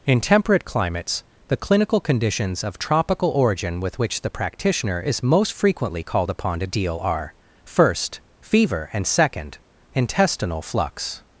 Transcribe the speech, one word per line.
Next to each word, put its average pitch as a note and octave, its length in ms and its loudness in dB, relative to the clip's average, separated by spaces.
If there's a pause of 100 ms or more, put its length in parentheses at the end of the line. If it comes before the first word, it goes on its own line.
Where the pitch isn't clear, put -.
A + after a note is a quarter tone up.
In B2+ 160 4
temperate G3+ 460 2
climates F2 580 -2 (240)
the D#3 100 0
clinical G#3 420 2
conditions A2 640 0
of G#2 160 -8
tropical E3 500 0
origin G#2 520 0
with F#2 180 -4
which A#2 220 -2
the G#2 80 -4
practitioner G2+ 720 -2
is B2 200 -2
most E3 320 2
frequently G2+ 480 0
called F2+ 280 0
upon F2 320 -4
to F#2+ 60 -2
deal F2+ 320 -2
are, D#2+ 340 -4 (320)
first, - 560 2 (180)
fever, C#3 540 0
and G2 120 -2
second, E2+ 520 0 (360)
intestinal A#2 680 0
flux. - 640 -6 (160)